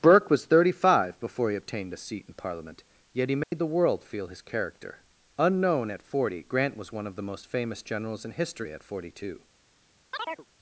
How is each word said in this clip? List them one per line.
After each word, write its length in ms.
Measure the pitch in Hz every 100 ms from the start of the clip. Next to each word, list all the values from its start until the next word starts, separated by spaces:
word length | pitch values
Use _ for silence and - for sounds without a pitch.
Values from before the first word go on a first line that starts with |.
Burke 300 | 156 196 196
was 140 | 147
thirty 260 | - 160 175
five 480 | 175 190 139 92 -
before 320 | 117 - 113
he 40 |
obtained 380 | 101 - 110 92
a 40 | 87
seat 280 | - 104 -
in 60 |
Parliament, 500 | 87 95 85 80 80 _ _ _
yet 160 | 123 127
he 80 |
made 240 | 139 151 160
the 60 |
world 360 | 165 165 170 98
feel 260 | - 107 90
his 140 | 92
character. 640 | - 113 90 - - - _ _ _ -
Unknown 540 | 165 190 185 151 110
at 100 | 98
forty, 400 | _ 139 117 87
Grant 360 | - 127 139 107
was 160 | 101
one 120 | 110
of 120 | 104 95
the 40 |
most 240 | 101 98 -
famous 340 | 127 117 104
generals 420 | - 107 110 107
in 80 | 113
history 400 | 110 165 - 85
at 100 | 76
forty 300 | - 101 85
two. 300 | - 101 85 _ _ _ _ _ _ _ 523 466 330 - _